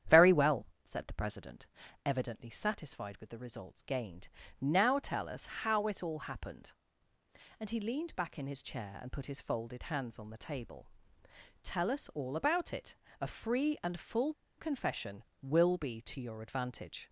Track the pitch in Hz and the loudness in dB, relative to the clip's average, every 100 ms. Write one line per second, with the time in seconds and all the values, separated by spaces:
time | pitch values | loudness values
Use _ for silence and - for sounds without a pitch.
0 | - 165 180 160 143 123 - - - - | 12 12 12 10 6 4 -2 -18 -8 -6
1 | - - 107 101 67 60 - - - - | -4 -2 -2 -4 -12 -14 -18 -18 -20 -6
2 | 139 127 123 110 117 - - 107 - - | -2 0 -2 -6 -6 -2 0 -2 -8 -8
3 | 104 101 110 117 123 113 92 - - 131 | -8 -8 -12 -10 -8 -8 -10 -12 -4 -2
4 | 110 87 - - - - 139 175 233 277 | -2 -10 -16 -18 -20 -2 2 4 4 2
5 | - 123 85 107 - - 220 214 208 202 | 0 -4 -2 -4 -6 -4 0 2 0 -2
6 | 170 156 - 123 101 65 - _ _ _ | -4 -4 -6 -8 -8 -10 -16 _ _ _
7 | _ _ _ - - - 214 226 208 269 | _ _ _ -20 -20 -12 -4 -2 0 -2
8 | 330 - 170 - 139 139 - 127 101 98 | -4 -4 -6 -4 -4 -4 -4 -6 -6 -8
9 | 127 - 135 139 - 120 117 123 - 147 | -6 -6 -4 -8 -2 -2 -2 -8 -4 -4
10 | 123 - 107 110 - 139 117 71 - - | -4 -8 -12 -10 -6 -6 -6 -12 -16 -20
11 | - - - - - _ - 180 185 277 | -20 -20 -20 -20 -20 _ -4 0 0 0
12 | - 151 131 147 285 349 - - - - | -4 -4 -2 0 2 2 0 -6 -8 -16
13 | - - 135 - 220 247 302 302 175 175 | -20 -8 -6 -4 0 2 2 0 -4 -6
14 | - 226 285 302 _ _ 320 285 147 - | -2 0 0 -2 _ _ -4 -2 -2 -4
15 | 104 101 - _ 135 156 175 180 139 110 | -8 -10 -16 _ 2 6 6 4 -2 -4
16 | - - 120 110 113 135 123 - 87 - | -6 -6 -6 -8 -4 -4 -2 -6 -8 -12
17 | - | -14